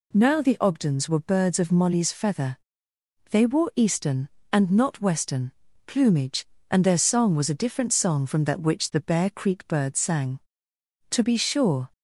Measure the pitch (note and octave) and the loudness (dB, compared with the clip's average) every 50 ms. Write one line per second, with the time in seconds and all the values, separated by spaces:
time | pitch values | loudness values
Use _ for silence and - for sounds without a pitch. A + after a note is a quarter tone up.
0 | _ _ - G3+ A#3 C4+ D4+ D#4+ C4+ C4+ A#3 - - G3+ E3 - - D3+ C#3 C3+ | _ _ 2 4 4 4 2 2 2 0 0 2 0 0 0 0 -4 -4 -2 -2
1 | C#3+ - D#3+ D#3 - - F#3+ F#3+ F#3 F#3 E3+ - F3+ E3 F3+ F3 F3+ F3+ F3 F3 | -2 -2 -2 -4 -2 -2 0 0 0 0 0 -2 0 2 2 2 2 2 0 0
2 | E3+ - - - - G#3 F3+ - C#3 C3 C3 _ _ _ _ _ _ _ _ _ | -2 -2 -4 -4 -4 -4 -2 -2 -4 -6 -6 _ _ _ _ _ _ _ _ _
3 | _ _ _ _ _ _ - G#3 A#3 A#3 B3+ D#4 E4+ - _ C4 A#3 G3 - - | _ _ _ _ _ _ 2 2 2 2 2 0 0 0 _ 0 0 0 0 -2
4 | - D3+ C3+ C3 C#3 - - - - _ - G#3 G3+ E3+ F#3+ G#3+ B3+ C#4 - - | -4 -2 -2 -2 -4 -8 -12 -20 -8 _ 0 2 2 4 4 2 2 2 -2 -2
5 | G3 G3 E3 D3+ - - C#3+ C3 B2+ B2+ _ _ - - - - _ - - C#4 | -2 -2 -2 -2 -4 -4 -4 -4 -4 -6 _ _ -20 -20 -20 -20 _ -6 -2 2
6 | C#4 A3+ F3+ D3 C3 C3 - - - _ - - _ _ - F#3+ E3+ F#3+ F3+ E3 | 4 4 4 4 0 -2 -6 -10 -10 _ -20 -20 _ _ 0 2 4 4 2 2
7 | - - - A#3+ A#3+ G#3 E3 D3 C#3+ - D3 - A3+ B3 - - B3+ A#3 - - | 0 0 0 2 2 2 2 0 0 -2 -2 -4 -4 -4 -2 -4 -2 -2 -2 -2
8 | - F#3+ D#3 C#3+ C3+ C3 - D#3 D3+ D3 C#3+ - D#3 D#3 D#3 - - - - D3+ | 0 0 0 0 -2 0 0 0 0 0 -2 -2 0 -2 -2 -2 -4 -4 -4 -4
9 | - - E3+ E3 F3+ G3 _ - - G3+ F#3 - - - E3+ D3 C#3 C3+ - - | -2 0 0 0 0 -2 _ -2 -2 -2 -2 -2 -6 -4 -2 -2 -2 -2 -4 -4
10 | - - E3+ D3 C3+ B2+ C3 - _ _ _ _ _ _ _ _ _ _ _ _ | -4 -2 -2 -4 -4 -6 -8 -10 _ _ _ _ _ _ _ _ _ _ _ _
11 | _ _ - - G#3 A#3+ A#3+ G#3+ - - - C#4+ C4+ G3 C#3+ C3 C3 - _ _ | _ _ -2 -2 0 0 0 0 -2 -2 0 0 2 2 0 -2 -4 -8 _ _